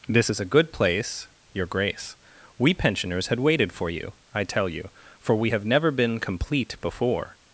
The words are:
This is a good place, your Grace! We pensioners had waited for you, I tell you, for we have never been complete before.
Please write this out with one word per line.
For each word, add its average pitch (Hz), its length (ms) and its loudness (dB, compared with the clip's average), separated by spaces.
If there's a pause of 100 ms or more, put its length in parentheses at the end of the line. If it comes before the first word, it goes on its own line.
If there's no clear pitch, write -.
This 113 220 4
is 104 80 -2
a 101 60 -4
good 151 280 2
place, - 540 0 (260)
your 92 140 -2
Grace! - 480 -4 (420)
We 139 160 4
pensioners 92 540 -2
had 117 120 0
waited 135 320 2
for 87 180 -4
you, 85 240 -6 (200)
I 104 100 -2
tell 98 240 -2
you, 82 220 -8 (300)
for - 160 2
we 110 160 2
have 104 160 0
never 147 260 4
been 117 280 0
complete 110 600 -4
before. - 580 -2 (160)